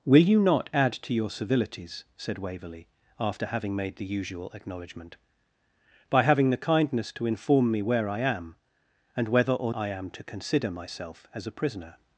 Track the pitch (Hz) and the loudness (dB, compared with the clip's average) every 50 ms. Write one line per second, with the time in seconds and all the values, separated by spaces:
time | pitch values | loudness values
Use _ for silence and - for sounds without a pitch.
0 | _ - 131 151 170 185 214 214 202 185 165 120 - - - 143 135 127 - - | _ 8 8 8 8 8 6 6 6 4 4 2 0 0 0 2 2 2 0 -4
1 | - - 127 113 110 101 - - 110 98 135 123 107 - - - 90 82 - - | -6 -2 -2 -2 -2 -4 -6 -8 -2 0 2 0 0 -2 -6 -14 -14 -14 -14 -16
2 | - _ _ - - - 101 92 98 92 92 87 90 85 82 82 85 _ _ _ | -18 _ _ -12 -8 -8 -6 -6 -6 -8 -8 -10 -12 -14 -14 -14 -18 _ _ _
3 | _ _ _ - 117 104 98 - 113 - 117 113 110 101 98 101 98 95 - - | _ _ _ -4 -4 -4 -2 -4 -6 -4 -4 -4 -2 -2 -2 -2 -4 -4 -6 -8
4 | 104 95 101 101 92 - 98 87 90 - - 101 - - 92 90 87 87 - 87 | -8 -4 -4 -4 -4 -6 -8 -10 -10 -12 -14 -12 -10 -10 -10 -10 -10 -12 -14 -16
5 | 85 85 - _ _ _ _ _ _ _ _ _ _ _ _ _ _ _ _ _ | -16 -16 -20 _ _ _ _ _ _ _ _ _ _ _ _ _ _ _ _ _
6 | _ _ - 131 117 151 147 135 135 131 127 120 - 165 160 156 160 143 139 120 | _ _ 2 4 6 6 6 6 4 2 2 0 0 0 2 2 2 2 0 -4
7 | 107 - - - 117 117 110 - - - 143 135 123 117 110 107 98 110 120 117 | -4 -4 -6 -4 -2 -2 -2 -2 2 4 4 4 4 4 2 0 0 0 0 0
8 | 107 101 101 107 127 135 117 92 85 85 82 _ _ _ _ _ _ _ _ _ | 0 -2 -4 -2 -2 -2 -2 -4 -8 -14 -16 _ _ _ _ _ _ _ _ _
9 | _ _ _ 127 120 107 117 123 120 123 127 - 127 117 110 113 107 101 98 95 | _ _ _ -4 -2 4 4 4 4 4 0 0 -2 -4 -4 -2 -4 -4 -4 -6
10 | 95 90 - - - - - 98 - - - 143 - 101 87 87 85 - - - | -8 -10 -10 -14 -14 -12 -12 -10 -4 0 0 0 0 -2 -6 -6 -10 -12 -10 -12
11 | 90 82 80 - - _ - 113 95 110 - - 156 143 - 98 85 82 - _ | -12 -12 -12 -18 -20 _ -12 -10 -10 -10 -6 -4 -4 -4 -4 -6 -14 -14 -20 _
12 | _ _ _ | _ _ _